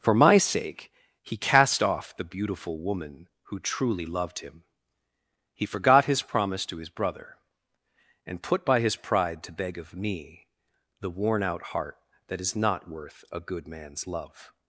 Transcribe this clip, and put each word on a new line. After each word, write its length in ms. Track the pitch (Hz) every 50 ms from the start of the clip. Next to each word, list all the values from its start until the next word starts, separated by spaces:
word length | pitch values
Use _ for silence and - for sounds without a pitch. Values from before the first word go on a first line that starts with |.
For 140 | - 117 107
my 240 | 110 143 175 208 196
sake 520 | - - - 90 - 80 - - - _ _ _ _ _ _ _
he 140 | _ - 117
cast 460 | 107 - - - 135 139 131 - -
off 340 | 107 98 90 82 - - -
the 80 | - 90
beautiful 560 | 85 - 95 104 101 95 - - 87 82 80
woman 480 | 82 98 101 92 80 73 71 69 87 _ _ _ _
who 120 | - 101 98
truly 460 | - - - - 135 123 107 87 82
loved 340 | 82 85 90 90 87 - -
him; 240 | - 71 73 82 _ _ _ _ _ _ _ _ _ _ _ _ _ _ _ _ _ _ _
he 120 | _ 107
forgot 400 | - - 101 92 135 131 139 139
his 160 | - 139 -
promise 440 | - - - 113 101 98 95 95 -
to 100 | - 87
his 100 | 82 82
brother, 480 | 80 _ - 107 90 80 - - - - _ _ _ _ _ _ _ _ _ _ _ _ _ _ _ _ _ _
and 160 | - 90 87
put 220 | - - - - _
by 160 | 135 131 120
his 160 | 117 110 -
pride 480 | - - - 113 98 90 85 82 80 -
to 80 | -
beg 260 | 82 - 95 90 87
of 160 | 85 80 - -
me 540 | 90 101 104 98 82 73 73 78 - _ _ _ _ _ _ _ _ _ _ _ _
the 80 | 101 92
worn 340 | 87 92 104 110 110 104 98
out 320 | 92 85 87 - - -
heart 220 | 85 76 73 - _ _ _ _ _ _
that 120 | - 92 87
is 160 | 92 - -
not 320 | 107 110 107 95 82 -
worth 380 | 87 80 78 76 76 - - - _
a 120 | 87 85
good 260 | 85 - 92 85 76
man's 400 | 80 80 80 76 73 71 - -
love. 460 | 92 87 82 73 - _ - - - _ _ _